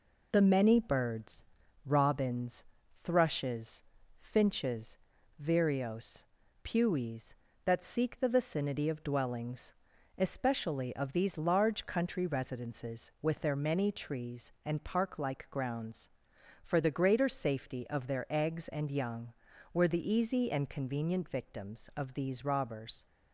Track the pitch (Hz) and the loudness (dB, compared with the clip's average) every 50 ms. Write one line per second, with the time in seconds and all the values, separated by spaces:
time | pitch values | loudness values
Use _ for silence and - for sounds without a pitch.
0 | _ _ _ _ _ _ - 202 202 190 190 190 202 220 233 233 220 - 139 131 | _ _ _ _ _ _ 4 6 8 8 8 8 8 8 6 6 4 2 2 2
1 | 123 120 113 113 110 - - - - - - _ - _ _ - - 131 143 143 | 2 0 -2 -4 -4 -4 -6 -6 -6 -16 -20 _ -20 _ _ -18 -2 2 4 4
2 | 139 143 143 135 135 127 120 123 123 120 - - - - _ _ _ _ - - | 4 4 2 2 0 0 0 -2 -4 -4 -6 -10 -10 -12 _ _ _ _ -20 -10
3 | - - 165 175 165 156 - - - 127 120 113 113 - - - _ - _ - | -6 2 4 4 4 4 2 -4 -4 -4 -4 -4 -6 -8 -10 -12 _ -18 _ -20
4 | - - - - - - - 214 214 202 - - - 131 120 110 110 - - _ | -20 -20 -20 -20 -20 0 2 4 4 4 2 0 -2 -2 -2 -4 -6 -12 -16 _
5 | _ _ _ _ _ _ _ - 143 151 165 170 170 156 143 135 127 113 110 113 | _ _ _ _ _ _ _ -8 0 2 2 4 4 2 2 0 -2 -4 -6 -8
6 | - - - - - _ _ _ _ _ _ _ _ - - 226 240 226 175 139 | -8 -10 -10 -12 -14 _ _ _ _ _ _ _ _ -2 0 2 2 4 2 0
7 | 120 113 113 117 - - - _ _ _ _ _ _ 190 180 180 - - - 233 | -2 -4 -6 -10 -12 -16 -18 _ _ _ _ _ _ 0 0 0 0 -4 0 0
8 | 247 240 - - - 240 233 254 240 - - 151 143 143 139 139 147 156 160 156 | -2 -2 -2 -2 -2 2 2 2 2 2 -2 -2 -2 0 0 0 0 0 -2 -2
9 | - 147 143 139 131 123 123 120 117 120 127 - - - _ _ _ _ _ _ | -2 -2 0 0 0 0 -2 -4 -6 -6 -6 -8 -8 -10 _ _ _ _ _ _
10 | _ _ _ - 190 - - - - 262 277 - - 175 147 135 127 127 - - | _ _ _ 0 0 0 0 0 0 0 0 2 -2 -2 -2 -2 -2 -4 -4 -4
11 | 139 131 - 175 190 190 - 165 156 170 180 196 214 226 214 - - - - 185 | -6 0 0 0 0 2 0 0 0 2 4 4 4 2 2 -2 -8 -4 -2 -2
12 | 175 - - 185 180 170 147 131 131 - 131 117 123 117 113 - - 117 117 117 | -2 -2 -2 -4 -2 0 0 -2 -2 -4 -6 -6 -6 -6 -8 -6 -8 -8 -8 -8
13 | - - _ _ - 156 151 - - 151 143 143 143 151 160 185 202 208 202 - | -10 -14 _ _ 0 0 0 2 0 0 0 0 0 0 2 2 2 0 0 -2
14 | - - 147 123 120 120 120 120 - - - _ _ 151 151 151 - - - 180 | -6 -6 -4 -4 -4 -6 -6 -8 -8 -10 -10 _ _ -4 -4 -2 -4 -2 0 0
15 | 190 185 - - 143 135 135 - - _ - 143 131 123 117 117 113 110 - - | 0 0 -4 -4 -4 -4 -4 -6 -12 _ -4 -2 -2 -2 -2 -4 -6 -8 -8 -10
16 | - - _ _ _ _ _ _ - - - - - - - 165 147 160 139 - | -12 -12 _ _ _ _ _ _ -20 -20 -20 -20 -4 0 2 2 2 2 2 4
17 | 175 190 208 226 269 262 - - - 151 139 131 - - - 123 120 - - 143 | 4 4 6 4 2 0 0 0 0 0 0 0 -4 -8 -8 -8 -6 -4 -4 -4
18 | 127 123 139 127 123 _ 151 151 151 160 165 165 156 - - 151 151 143 139 139 | -2 -2 -4 -4 -2 _ -2 0 0 0 -2 -6 -8 -6 -4 -4 -4 -2 -2 -2
19 | 127 117 117 117 117 117 - _ _ - - - - - - 170 175 170 175 170 | -2 -2 -4 -6 -10 -12 -16 _ _ -20 -20 -20 -20 -4 0 2 2 2 2 0
20 | - - 214 233 233 226 254 254 247 - - 143 143 - - 143 135 123 139 147 | 0 2 2 2 2 2 0 0 0 0 0 -2 -2 -2 -4 -6 -4 -2 -2 -2
21 | 156 165 180 185 - - - 131 - _ - 107 98 98 110 - - - - - | 0 0 0 -2 -2 -4 -6 -6 -6 _ -12 -10 -10 -10 -12 -12 -14 -12 -8 -8
22 | 139 131 131 147 135 135 131 120 127 143 139 139 135 113 113 107 110 110 - - | -8 -6 -4 -4 -4 -4 -4 -4 -2 -2 0 0 -2 -4 -6 -10 -8 -8 -8 -8
23 | - _ _ _ _ _ | -10 _ _ _ _ _